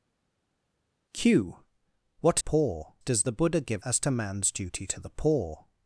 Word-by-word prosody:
Q. 165 - +2 0.6
What 170 +3 +4
poor 130 - -1
does 120 -6 +2
the 130 - -2
Buddha 165 +7 +1
give 110 -8 -6
as 125 -3 +3
to 145 - +1
man's 100 -5 0
duty 95 0 -7
to 95 - -3
the 95 0 -15
poor? 120 - -1
115 Hz, 145 wpm, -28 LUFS, 95-150 Hz, 0.6 s, What